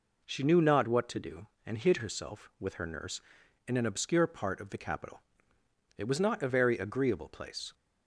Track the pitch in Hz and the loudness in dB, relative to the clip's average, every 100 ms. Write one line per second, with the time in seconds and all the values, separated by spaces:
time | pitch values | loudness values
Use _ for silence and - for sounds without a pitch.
0 | _ _ - - 139 175 151 143 113 120 | _ _ -12 -2 4 6 8 6 4 2
1 | - - - 80 104 _ - 110 175 175 | 2 -8 -8 -12 -16 _ -8 0 2 2
2 | 104 - 73 107 - _ 95 - 85 80 | 0 -8 -10 -12 -16 _ -8 -4 -8 -6
3 | 92 - _ - _ _ - 123 117 98 | -10 -12 _ -20 _ _ -2 0 0 -2
4 | - 170 165 - 98 92 104 - - 78 | 0 2 2 0 -6 -4 -8 -10 -6 -6
5 | - - _ _ _ _ _ _ _ - | -8 -16 _ _ _ _ _ _ _ -10
6 | 107 139 202 233 131 127 123 117 107 123 | -4 0 0 -2 0 2 4 2 -2 0
7 | 135 90 73 - 73 - - _ _ _ | 0 0 -6 -12 -12 -12 -14 _ _ _